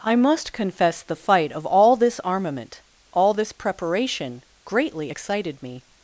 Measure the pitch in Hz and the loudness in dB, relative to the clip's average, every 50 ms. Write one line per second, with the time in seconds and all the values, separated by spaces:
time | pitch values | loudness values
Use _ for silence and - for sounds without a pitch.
0 | - 220 233 240 247 277 311 320 - - - - 214 190 - - 180 170 165 - | 2 2 4 4 4 4 2 2 -2 -10 -6 -4 -6 -6 0 2 2 2 2 -2
1 | - - 165 - - - 196 180 156 147 131 156 156 - - 190 208 233 254 220 | -8 -8 -8 -6 2 2 2 2 2 0 -4 -8 -4 2 4 6 6 6 6 4
2 | 233 240 233 - - 180 185 190 190 160 143 127 113 - - - _ _ _ _ | 2 0 0 -2 -4 -4 -2 -2 -2 -4 -6 -8 -10 -12 -18 -20 _ _ _ _
3 | _ _ - 175 185 208 208 202 214 - - - - 214 185 - 180 165 170 202 | _ _ 0 2 4 4 2 0 -4 -6 -8 -6 -6 -6 -4 -4 -4 -2 0 0
4 | 254 254 - - 160 127 123 123 _ _ _ _ _ - 190 233 302 - - 160 | -2 -2 -4 -6 -8 -10 -10 -14 _ _ _ _ _ -2 -2 -2 -2 -2 -4 -6
5 | 151 127 147 - - - 202 208 190 170 139 135 - 127 123 127 _ _ _ _ | -8 -8 -8 -10 -6 -4 -4 -4 -4 -6 -8 -10 -12 -14 -14 -14 _ _ _ _